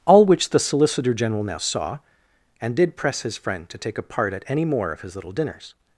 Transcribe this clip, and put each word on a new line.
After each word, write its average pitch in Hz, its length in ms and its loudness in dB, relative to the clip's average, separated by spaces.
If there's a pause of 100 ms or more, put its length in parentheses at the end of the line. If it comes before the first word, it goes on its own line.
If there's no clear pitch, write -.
All 202 200 10
which 185 240 2
the 151 100 2
solicitor 143 540 0
general 110 300 -2
now 90 160 -6
saw, 90 420 -6 (600)
and 117 140 -4
did 170 220 2
press - 240 -4
his 113 160 -6
friend 90 320 -6
to - 80 -16
take 110 200 -6
a 120 60 -6
part 101 300 -2
at 95 140 -10
any 151 180 -2
more 117 260 -2
of 76 100 -10
his 92 140 -14
little 92 160 -12
dinners. - 440 -8 (240)